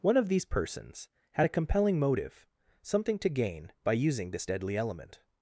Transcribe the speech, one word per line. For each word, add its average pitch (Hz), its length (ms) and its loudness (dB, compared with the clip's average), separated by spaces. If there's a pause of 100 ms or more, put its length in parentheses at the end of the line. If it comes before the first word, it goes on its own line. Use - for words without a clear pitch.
One 220 160 4
of 220 120 2
these 185 160 2
persons - 640 -6 (240)
had 151 120 2
a 160 60 2
compelling 190 500 2
motive, 127 480 0 (340)
something 214 360 0
to 196 100 -2
gain 101 460 -2 (100)
by 110 100 2
using 117 380 0
this 92 140 -6
deadly 95 340 -2
element. 107 440 -6 (200)